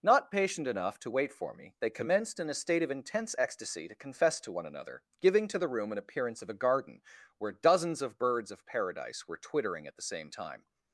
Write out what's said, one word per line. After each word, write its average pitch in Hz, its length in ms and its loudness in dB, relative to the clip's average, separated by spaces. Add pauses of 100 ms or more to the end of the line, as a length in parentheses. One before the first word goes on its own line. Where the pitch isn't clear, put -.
Not 226 280 8
patient 190 360 0
enough 101 320 0
to 117 120 -8
wait 135 200 2
for 80 220 -8
me, - 260 -18
they 117 120 0
commenced 185 480 0
in 160 100 -4
a 143 60 -4
state 170 260 2
of 160 80 0
intense 139 460 -4
ecstasy 92 540 -4
to 107 60 -14
confess - 460 0
to 110 100 -10
one 85 140 -4
another, 71 380 -12 (160)
giving 196 300 6
to - 100 -2
the 175 80 0
room 107 240 -2
an 104 60 -4
appearance 117 440 -6
of 98 80 -10
a 110 40 -8
garden 127 480 0 (360)
where 107 140 -4
dozens 165 500 4
of 127 160 -6
birds 120 320 0
of 101 160 -14
paradise 85 600 -4
were 82 80 -8
twittering 90 520 -4
at 71 100 -16
the - 40 -16
same 80 300 -8
time. 73 340 -12 (280)